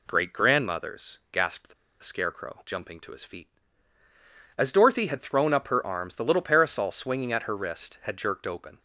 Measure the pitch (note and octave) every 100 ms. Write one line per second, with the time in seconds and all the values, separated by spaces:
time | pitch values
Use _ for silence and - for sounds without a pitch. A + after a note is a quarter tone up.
0 | - E2+ F2+ - A2+ D3 A2 E2 D#2 -
1 | - - _ F2+ F2 - _ _ _ _
2 | - - F2 - - - - F#2 E2+ E2+
3 | - B1+ - F2+ E2 _ _ _ _ _
4 | _ _ _ - - - C#3 G3 A#3+ B3+
5 | G#3 C#3+ - C#3 D#3 C#3+ - B2 - F2+
6 | F2+ - A#2 F3 - D#3 D#3 - G2 -
7 | C3 C3 B2 A#2 - G#2 F#2 E2 - -
8 | - G2 G#2+ F#2+ G2 F2 E2 -